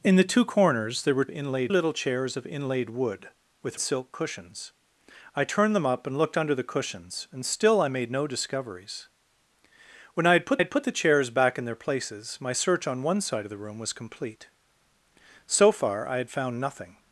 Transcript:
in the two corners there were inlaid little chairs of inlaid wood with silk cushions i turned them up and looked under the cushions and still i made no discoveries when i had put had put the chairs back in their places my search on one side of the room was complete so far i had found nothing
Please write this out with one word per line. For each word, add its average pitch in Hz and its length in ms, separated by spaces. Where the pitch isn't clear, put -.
in 190 120
the 185 80
two 233 220
corners 123 580
there 143 100
were 131 160
inlaid 135 420
little 170 240
chairs 131 460
of 123 80
inlaid 131 420
wood 113 400
with - 180
silk 131 320
cushions - 640
i 143 80
turned 214 320
them 165 100
up 127 200
and 135 100
looked 156 220
under 151 180
the 127 160
cushions 92 580
and 131 140
still 214 380
i 143 80
made 127 200
no 139 160
discoveries 117 840
when 170 120
i 175 60
had 170 140
put 269 160
had 175 140
put 285 160
the 247 80
chairs 143 380
back 127 280
in 123 60
their 117 100
places 113 640
my 127 140
search 175 340
on 127 160
one 180 160
side 110 260
of 104 40
the 104 80
room 107 200
was 113 140
complete 113 560
so 208 260
far 107 340
i 127 120
had 120 120
found 127 320
nothing 101 360